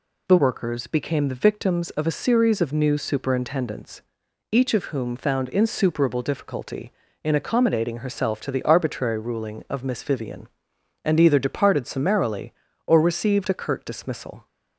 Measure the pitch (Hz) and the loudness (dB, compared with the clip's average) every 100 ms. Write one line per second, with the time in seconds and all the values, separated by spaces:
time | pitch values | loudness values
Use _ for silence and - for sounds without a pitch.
0 | _ _ - 185 139 - 120 120 - 156 | _ _ 2 4 4 0 -6 -6 -2 -4
1 | - 156 143 127 214 214 190 175 170 - | 0 0 0 4 2 2 -2 -2 -4 -2
2 | 151 - - 233 226 208 143 151 151 147 | -4 -2 0 2 2 2 0 2 2 0
3 | - 139 135 127 123 139 120 - - - | -2 -2 0 -2 -2 -4 -6 -8 -12 -20
4 | _ _ _ _ _ 226 254 208 - 143 | _ _ _ _ _ 0 2 0 -2 -4
5 | 123 120 147 135 131 190 220 - 185 - | -4 -2 -2 -2 0 0 0 2 0 2
6 | 135 123 123 139 - 127 - 117 117 _ | 0 0 -2 -4 -6 -8 -6 -10 -10 _
7 | _ _ 151 151 - 233 247 117 117 113 | _ _ -2 0 0 2 2 2 -2 -4
8 | 127 - 120 107 - 131 - 170 175 - | -8 -2 -2 -2 -4 -2 4 4 2 -2
9 | 120 110 113 113 110 107 - 135 131 120 | -2 -2 -2 -4 -4 -8 -6 -6 -4 -6
10 | - 131 110 107 110 _ _ _ _ _ | -2 -2 -2 -10 -16 _ _ _ _ _
11 | - 160 170 139 139 - 202 165 127 135 | 0 6 6 6 0 2 2 2 -2 -2
12 | 156 208 120 104 107 _ _ _ - 160 | 0 0 0 -4 -8 _ _ _ 4 4
13 | 165 - 214 202 190 185 - 139 - - | 4 0 0 0 0 -4 -2 -4 -4 -8
14 | - 123 - - _ _ _ | -8 -8 -10 -16 _ _ _